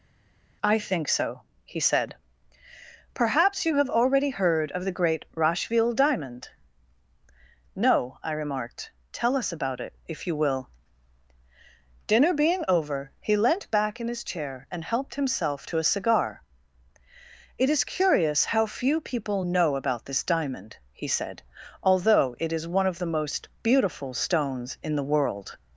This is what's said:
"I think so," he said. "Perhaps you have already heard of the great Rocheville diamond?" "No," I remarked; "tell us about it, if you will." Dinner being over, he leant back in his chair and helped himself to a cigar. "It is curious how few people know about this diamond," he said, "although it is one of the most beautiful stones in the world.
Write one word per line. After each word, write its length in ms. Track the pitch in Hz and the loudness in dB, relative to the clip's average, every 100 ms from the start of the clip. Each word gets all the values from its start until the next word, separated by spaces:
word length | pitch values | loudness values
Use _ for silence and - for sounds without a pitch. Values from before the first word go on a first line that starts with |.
| _ _ _ _ _ _ | _ _ _ _ _ _
"I 160 | 208 214 | 0 0
think 300 | - 175 151 | 0 -2 -2
so," 320 | - 127 123 _ _ | -2 -2 -6 _ _
he 160 | - 165 | -10 -2
said. 340 | - 139 117 - _ _ _ _ - - - - _ | 2 2 0 -8 _ _ _ _ -20 -20 -20 -20 _
"Perhaps 500 | - 226 254 381 - | -2 2 4 2 2
you 120 | 330 285 | 0 2
have 120 | 269 | 2
already 400 | 226 254 269 285 | 2 4 2 0
heard 420 | 254 185 160 151 | 0 2 2 0
of 120 | 180 | -2
the 80 | 185 | -4
great 320 | 180 170 160 - | 0 0 0 -6
Rocheville 600 | - 160 180 - 233 233 | 0 0 0 0 0 2
diamond?" 560 | 233 285 220 135 123 - _ _ _ _ _ _ _ _ _ - _ _ | 2 2 2 -4 -10 -16 _ _ _ _ _ _ _ _ _ -20 _ _
"No," 440 | 185 240 175 127 - | 0 2 2 0 -8
I 100 | 160 | -6
remarked; 580 | 156 147 135 120 - - _ _ | -4 -4 -4 -6 -10 -16 _ _
"tell 260 | - 240 269 | -2 0 0
us 160 | - | -4
about 280 | 156 135 127 | -4 -4 -4
it, 140 | 117 _ - | -8 _ -12
if 200 | 156 - | -8 -4
you 100 | 151 | 0
will." 320 | 147 131 127 _ _ _ _ _ _ _ _ _ - _ _ - - | 2 0 -4 _ _ _ _ _ _ _ _ _ -20 _ _ -20 0
Dinner 280 | 214 311 | 4 4
being 280 | 294 311 370 - | 4 2 2 2
over, 420 | 175 147 139 139 _ | 0 0 -6 -6 _
he 180 | - 208 | -2 2
leant 320 | 226 370 - | 2 0 0
back 300 | 214 214 208 | 0 0 -4
in 80 | 233 | -6
his 140 | 240 | -6
chair 440 | - 170 143 131 - | -8 -6 -6 -8 -8
and 140 | 175 | -8
helped 300 | 160 240 277 | -2 -2 -2
himself 520 | - 269 - 160 143 - | -2 -2 0 -2 -2 -4
to 100 | 160 | -2
a 140 | 160 | 0
cigar. 520 | 196 214 214 117 101 _ _ _ _ _ _ _ - - - - - | 0 2 2 0 -6 _ _ _ _ _ _ _ -20 -20 -20 -20 0
"It 120 | 254 | 0
is 160 | 302 - | 2 -2
curious 580 | - 381 254 156 147 | 0 2 4 2 0
how 220 | - 220 214 | 0 0 0
few 340 | - 254 311 | 0 0 0
people 460 | - 240 208 196 | -2 -6 -2 -2
know 320 | 180 175 165 139 | 0 2 2 2
about 300 | 135 120 - | -2 -2 -4
this 180 | 135 | -6
diamond," 520 | - 165 147 117 110 - - | 0 0 0 -6 -10 -18 -20
he 140 | - 143 | -10 -6
said, 380 | - 95 95 - - - - | -4 -6 -8 -16 -20 -20 -2
"although 500 | 190 185 190 196 135 123 | 2 4 6 6 4 0
it 120 | 165 | -2
is 140 | 165 165 | -2 -2
one 220 | 180 190 | 0 0
of 100 | 175 | -2
the 80 | 170 | -2
most 420 | 160 151 - - _ | -2 -2 -6 -12 _
beautiful 500 | 226 269 202 - 135 | 2 4 2 -2 -8
stones 640 | 127 - 165 143 131 120 - | -6 0 0 0 -2 -6 -8
in 140 | 156 151 | -2 -2
the 120 | 139 | 2
world. 480 | 151 135 101 - - _ | 2 2 -2 -10 -16 _